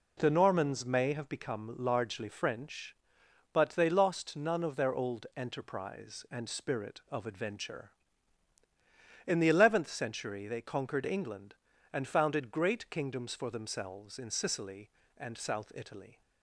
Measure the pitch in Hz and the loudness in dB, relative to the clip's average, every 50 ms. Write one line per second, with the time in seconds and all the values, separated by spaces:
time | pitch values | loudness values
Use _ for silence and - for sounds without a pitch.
0 | _ _ _ - - 151 151 170 185 196 185 175 151 143 135 120 120 123 127 127 | _ _ _ 2 2 4 6 8 6 6 6 4 2 2 0 -2 -2 2 2 4
1 | 127 139 147 147 147 - 143 - - - 117 107 107 110 123 127 123 123 123 123 | 4 2 0 -4 -4 -8 -8 -8 -6 -6 -6 -6 -6 -10 -8 -2 0 2 4 4
2 | 120 107 - - 113 104 - - - 151 113 113 143 151 - - - - _ _ | 2 0 -2 -8 -8 -8 -4 0 0 0 0 -2 -8 -10 -12 -12 -14 -14 _ _
3 | _ _ _ _ - _ _ _ _ _ _ 156 151 - - - 170 165 175 196 | _ _ _ _ -20 _ _ _ _ _ _ 4 4 6 6 4 4 6 8 6
4 | 196 190 170 - - - - 147 147 160 170 170 170 160 135 139 139 131 127 139 | 6 6 4 -4 -10 -8 -8 -4 -2 -2 0 0 0 -2 0 2 2 2 2 2
5 | 127 127 120 110 - - _ 139 127 120 - - - - - 101 95 101 113 107 | 0 -2 -2 -4 -8 -12 _ -6 -6 -6 -6 -10 -10 -6 -6 -6 -6 -6 -10 -12
6 | 104 107 - - - - 139 120 117 104 - - _ - 135 113 101 - - - | -14 -14 -14 -16 -14 -10 -8 -8 -6 -6 -8 -6 _ -2 -2 0 -2 -6 -10 -16
7 | _ _ 143 117 98 113 98 92 117 104 104 104 - - - - - - _ _ | _ _ -8 -6 -6 -6 -6 -6 -6 -6 -6 -8 -10 -10 -10 -12 -14 -18 _ _
8 | _ _ _ _ _ _ _ _ _ _ _ _ _ _ _ _ _ _ _ _ | _ _ _ _ _ _ _ _ _ _ _ _ _ _ _ _ _ _ _ _
9 | - - - - - - 180 170 160 160 156 175 214 226 214 202 147 - - - | -20 -20 -20 -12 -2 0 4 6 6 6 10 10 8 8 8 4 0 -2 -4 -4
10 | 135 113 117 - - 113 101 98 101 104 117 117 - - - 139 135 - 147 139 | -4 -4 -4 -6 -6 -6 -6 -6 -6 -6 -6 -6 -6 -4 -4 -4 -2 -2 -2 -2
11 | - - 190 202 175 113 104 98 101 101 - _ _ _ _ _ _ _ - 143 | -2 -2 -4 -4 -4 -6 -8 -10 -14 -18 -20 _ _ _ _ _ _ _ -6 -6
12 | 131 - - 170 151 151 143 151 131 110 - 156 165 185 240 226 - _ - 165 | -6 2 2 4 4 4 2 -2 -4 -2 -2 0 0 0 0 -2 -8 _ -6 -4
13 | 143 135 123 127 123 117 - - 135 120 113 113 110 107 - - 101 92 95 101 | -4 -4 -4 -6 -6 -8 -6 -6 -6 -6 -6 -6 -6 -6 -6 -6 -6 -8 -10 -14
14 | 104 101 - - 127 110 - - - - - - 107 98 98 98 104 _ _ _ | -14 -14 -14 -12 -8 -6 -4 -2 -2 -2 -4 -4 -6 -10 -12 -14 -16 _ _ _
15 | _ _ _ _ - 123 113 - - - 117 107 107 - - - - - - 101 | _ _ _ _ -12 -10 -10 -8 -4 -4 -4 -4 -4 -10 -14 -14 -14 -12 -14 -16
16 | 95 101 131 _ _ _ _ _ | -16 -18 -20 _ _ _ _ _